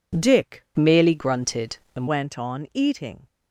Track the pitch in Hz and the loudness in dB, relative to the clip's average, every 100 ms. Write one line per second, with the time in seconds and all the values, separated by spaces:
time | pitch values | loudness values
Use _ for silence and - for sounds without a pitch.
0 | _ 165 220 254 - - _ - 156 165 | _ -2 2 2 0 -18 _ 0 4 6
1 | 170 156 131 127 123 123 113 - _ - | 4 2 -2 -2 -4 -6 -8 -12 _ -8
2 | 127 151 139 - 123 131 151 262 285 - | -4 -4 -6 -8 -8 -8 -8 -2 -2 -4
3 | 123 - 135 _ _ | -12 -14 _ _ _